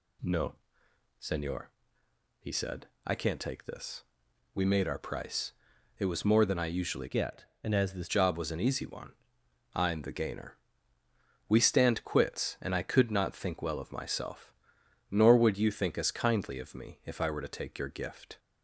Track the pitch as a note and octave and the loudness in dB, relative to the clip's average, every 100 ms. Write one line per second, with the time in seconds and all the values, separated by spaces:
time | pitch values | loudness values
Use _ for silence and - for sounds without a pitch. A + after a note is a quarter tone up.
0 | _ _ F#2+ F2 C#2+ - _ _ _ _ | _ _ -4 -2 -2 -6 _ _ _ _
1 | _ _ - D#2+ C#2+ C2+ - _ _ _ | _ _ -6 -4 -2 -6 -10 _ _ _
2 | _ _ _ _ - - - A#1+ - _ | _ _ _ _ -8 -6 -6 -8 -12 _
3 | - G2+ G#2+ E2 D#2 C#2 - - - - | -6 -2 -2 -2 -6 -6 -10 -10 -12 -14
4 | _ _ _ _ _ G2 F#2+ G2 F2+ C#2+ | _ _ _ _ _ 0 2 2 0 -4
5 | - C2+ - - - _ _ _ _ _ | -4 -6 -4 -8 -8 _ _ _ _ _
6 | F#2+ E2+ G#2 G#2+ G2 F2+ E2 F2+ F2 C2 | -2 0 4 4 4 2 -2 -2 -2 -4
7 | C#2+ A#2 D2 - - _ A2 G#2 F#2+ F#2 | -4 -2 -2 -6 -20 _ 0 2 2 -2
8 | F2 G#2 F#2 E2+ D#2+ D#2+ A2+ C3+ - - | -2 2 2 2 -4 0 0 0 -6 -10
9 | - _ _ _ _ _ _ - F2+ E2 | -16 _ _ _ _ _ _ -2 0 -2
10 | D2 D2 C#2 G#1 - - _ _ _ _ | -6 -4 -6 -6 -12 -20 _ _ _ _
11 | _ _ _ _ _ A2+ - C#3 B2+ A2+ | _ _ _ _ _ 4 6 4 4 2
12 | - C3+ - - - - F#2 F2+ - - | 2 2 2 -2 -8 -6 -4 -4 2 2
13 | A#2 G#2 F#2 - F#2+ D#2+ E2 D2 C2 C2+ | 4 2 -2 -2 -6 -4 -4 -4 -6 -8
14 | - - G1+ - - _ _ _ _ _ | -6 -6 -6 -10 -20 _ _ _ _ _
15 | _ G2+ A2 A#2+ A2+ G2 G#2+ - F#2 - | _ 6 8 8 6 4 0 2 -2 -2
16 | - - A#2 A2+ - C2 B1+ C#2 A1 - | -4 0 0 0 -2 -8 -8 -10 -12 -12
17 | - - - D2 C#2 - D2 - C#2 C2+ | -12 -4 -4 -2 -6 -8 -8 -6 -8 -6
18 | B1+ - - - _ _ | -8 -10 -18 -20 _ _